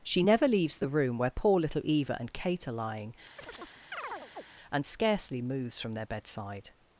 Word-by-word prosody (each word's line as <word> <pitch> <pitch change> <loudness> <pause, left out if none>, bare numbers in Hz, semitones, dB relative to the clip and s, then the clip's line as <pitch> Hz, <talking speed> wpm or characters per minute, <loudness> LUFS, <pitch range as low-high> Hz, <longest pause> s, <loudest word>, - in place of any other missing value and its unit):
She 180 - +2
never 220 +10 +6
leaves 185 - +2
the - - -3
room 135 -5 0
where 125 +1 +1
poor 195 +5 +3
little 155 -2 -1
Eva 145 -5 0
and 120 - -8
Kate 180 -5 -2
are - - -5
lying, 110 0 -7 1.6
and 145 -1 0
scarcely 205 - +3
moves 125 -2 -4
from 115 -1 -6
their 110 0 -7
bedside. 100 -2 -5
130 Hz, 165 wpm, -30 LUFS, 115-175 Hz, 1.6 s, never